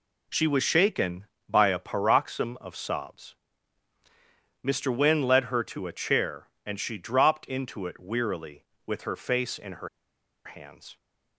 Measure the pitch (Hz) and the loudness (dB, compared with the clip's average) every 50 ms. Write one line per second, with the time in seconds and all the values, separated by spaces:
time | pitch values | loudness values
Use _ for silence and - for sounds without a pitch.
0 | _ _ _ _ _ _ - - 160 156 143 135 - - - 160 185 202 - - | _ _ _ _ _ _ -2 0 2 2 2 2 0 4 4 4 4 4 2 0
1 | 101 90 87 90 101 _ _ _ _ - 104 107 104 98 92 90 _ - - 101 | -2 -2 -2 -6 -12 _ _ _ _ 2 4 6 6 6 4 0 _ -4 -2 0
2 | 101 107 117 139 - - - - 123 117 123 131 - 92 - - - - 85 76 | 4 4 4 4 2 -2 -6 -4 -4 -4 -4 -10 -12 -12 -12 -10 -6 -4 -4 -4
3 | 69 69 _ - - - _ _ _ _ _ _ _ _ _ _ _ _ _ _ | -4 -10 _ -20 -20 -20 _ _ _ _ _ _ _ _ _ _ _ _ _ _
4 | _ _ _ _ _ _ _ _ _ _ _ _ - 135 135 - - 139 120 120 | _ _ _ _ _ _ _ _ _ _ _ _ -2 -2 -2 0 0 -2 2 4
5 | 143 151 160 156 135 123 127 135 131 120 127 120 113 - - 107 95 87 - - | 4 4 4 4 4 4 4 4 4 2 -2 -2 -2 -2 -6 -6 -6 -6 -6 -8
6 | - - 139 127 98 82 73 71 - _ _ _ _ 107 101 101 - - 117 95 | 0 0 2 2 2 -2 -4 -10 -16 _ _ _ _ -8 -6 -6 -6 -8 -8 -10
7 | 87 - 120 131 139 156 156 - - - 131 131 135 - - 107 92 87 - - | -6 0 2 6 6 6 4 2 -8 -6 -6 -6 -6 -6 -6 -6 -6 -6 -8 -10
8 | 90 92 113 120 120 110 95 82 80 78 73 71 _ _ _ _ _ - 107 - | -8 -4 -2 -2 0 0 -2 -4 -6 -10 -14 -16 _ _ _ _ _ -6 -6 -4
9 | - 110 95 - - - 127 123 123 117 - - - 98 92 - - 87 _ _ | -4 -6 -6 -6 -2 -2 0 0 0 -4 -8 -10 -10 -12 -10 -10 -12 -14 _ _
10 | _ _ _ _ _ _ _ _ _ - - 87 73 73 73 65 - - - _ | _ _ _ _ _ _ _ _ _ -18 -16 -16 -18 -18 -18 -20 -20 -20 -20 _
11 | _ _ _ _ _ _ _ | _ _ _ _ _ _ _